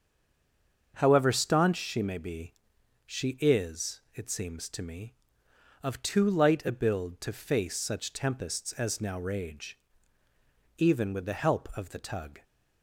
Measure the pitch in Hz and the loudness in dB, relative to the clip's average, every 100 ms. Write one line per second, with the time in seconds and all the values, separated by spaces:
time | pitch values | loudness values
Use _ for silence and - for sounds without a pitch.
0 | _ _ _ _ _ _ _ _ _ - | _ _ _ _ _ _ _ _ _ 4
1 | 139 139 131 120 - 156 180 170 - 123 | 8 8 6 2 2 4 4 2 -4 -2
2 | 98 92 85 82 85 _ _ _ _ _ | -2 -4 -8 -8 -10 _ _ _ _ _
3 | _ - 131 131 151 120 85 80 - - | _ -6 -6 2 4 4 2 -6 -8 -10
4 | _ - - - 90 82 - - 87 85 | _ -14 -8 -6 -6 -8 -10 -8 -8 -10
5 | 113 _ _ _ _ _ _ _ 135 120 | -14 _ _ _ _ _ _ _ -8 -6
6 | - 202 202 180 151 160 139 120 113 98 | 0 2 4 6 6 4 0 0 2 2
7 | 90 90 - - - 131 87 - - 104 | -4 -8 -10 -10 0 0 0 -6 -4 -4
8 | - - 135 127 82 - - - 113 - | -6 -4 -4 -4 -6 -6 -8 -4 -4 -2
9 | 104 92 90 101 85 73 - - _ _ | -4 -4 -4 -4 -6 -10 -16 -18 _ _
10 | _ _ _ _ _ _ _ - 165 139 | _ _ _ _ _ _ _ 2 2 4
11 | 98 98 92 95 156 117 - - 92 - | 0 -2 -4 0 0 0 -2 -10 -10 -12
12 | - 90 78 76 _ _ _ _ | -8 -8 -10 -18 _ _ _ _